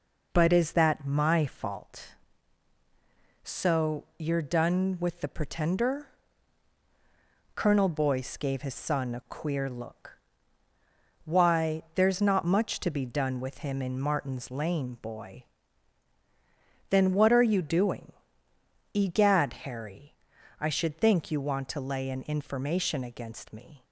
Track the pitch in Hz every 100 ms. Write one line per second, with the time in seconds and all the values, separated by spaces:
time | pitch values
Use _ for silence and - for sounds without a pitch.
0 | _ _ _ 175 165 175 165 170 160 151
1 | 139 147 151 165 147 - 101 98 - -
2 | - - _ _ _ _ _ _ _ _
3 | _ _ _ _ - - 180 165 156 151
4 | - _ 156 165 147 170 165 180 190 180
5 | 175 - - - 151 - 160 190 240 277
6 | 285 _ _ _ _ _ _ _ _ _
7 | _ _ _ _ _ - 208 208 190 151
8 | 147 131 131 - 139 135 139 - - 143
9 | 127 120 _ - 151 139 135 120 113 _
10 | - - _ _ _ _ _ _ _ _
11 | _ _ - 175 175 165 160 156 _ -
12 | 190 185 202 196 170 196 226 - 175 143
13 | 127 143 131 127 131 - 143 135 131 127
14 | 143 147 143 131 - 131 160 170 127 120
15 | 113 110 104 117 - _ _ _ _ _
16 | _ _ _ _ _ _ _ _ _ 196
17 | 190 185 220 240 240 202 151 165 202 120
18 | - _ _ _ _ _ _ _ _ 208
19 | 196 190 202 190 139 - 143 120 107 95
20 | 143 _ _ _ - - 156 - 165 -
21 | 220 185 - 151 139 135 135 143 135 135
22 | 131 131 127 151 - 131 139 175 - 139
23 | 123 117 113 110 - 110 - 139 _